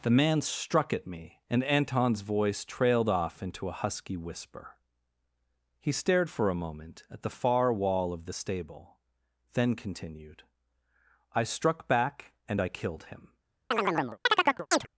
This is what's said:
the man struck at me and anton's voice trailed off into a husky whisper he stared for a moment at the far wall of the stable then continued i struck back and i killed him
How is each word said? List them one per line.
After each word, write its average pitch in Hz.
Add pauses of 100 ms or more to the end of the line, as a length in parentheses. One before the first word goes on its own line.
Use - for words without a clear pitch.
the 120
man 147
struck -
at -
me 85
and 123 (140)
anton's 123
voice 104
trailed 120
off 90
into 95
a 85
husky -
whisper - (960)
he -
stared 180
for 110
a 90
moment 82
at 90
the 107
far 123
wall 95
of 85
the 90
stable 87 (540)
then 120
continued 78 (920)
i 117
struck -
back 123 (160)
and 104
i 92
killed 85
him - (1600)